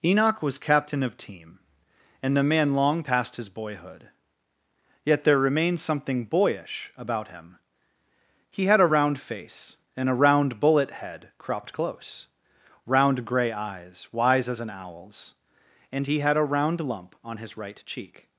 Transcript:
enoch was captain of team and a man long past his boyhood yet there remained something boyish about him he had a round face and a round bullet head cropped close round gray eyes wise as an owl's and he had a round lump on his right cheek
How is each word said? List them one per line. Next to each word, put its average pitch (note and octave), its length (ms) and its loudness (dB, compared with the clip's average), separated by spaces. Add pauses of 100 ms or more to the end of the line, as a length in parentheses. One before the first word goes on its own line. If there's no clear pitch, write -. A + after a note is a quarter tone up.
enoch G#3+ 380 2
was C#3 160 -4
captain D3 460 0
of B2 120 -4
team F2 440 -16 (640)
and C3+ 120 0
a C#3 80 4
man D3 300 2
long C#3+ 300 2
past B2 320 -2
his A2 140 -10
boyhood F#2+ 600 -12 (960)
yet D3 200 2
there D3 140 8
remained D#3 420 2
something C3+ 460 -2
boyish B2+ 720 -2
about A2+ 300 -4
him E2+ 300 -18 (920)
he F#3+ 160 -2
had G3+ 160 6
a F3+ 60 8
round D3 340 4
face - 560 -12 (220)
and C3 120 0
a C3 40 2
round C#3+ 460 4
bullet D3 320 4
head F2 460 -12
cropped - 360 -8
close - 540 -8 (580)
round C3 400 2
gray B2 260 0
eyes G2 600 -10
wise B2 360 2
as A#2+ 140 -6
an A2+ 80 -8
owl's F#2 640 -14 (580)
and C3+ 160 -4
he D3 120 0
had D3 180 2
a D#3 60 4
round D3 360 0
lump A2 440 -6
on A2+ 140 -10
his G#2+ 200 -12
right G#2 280 -10
cheek - 400 -12 (120)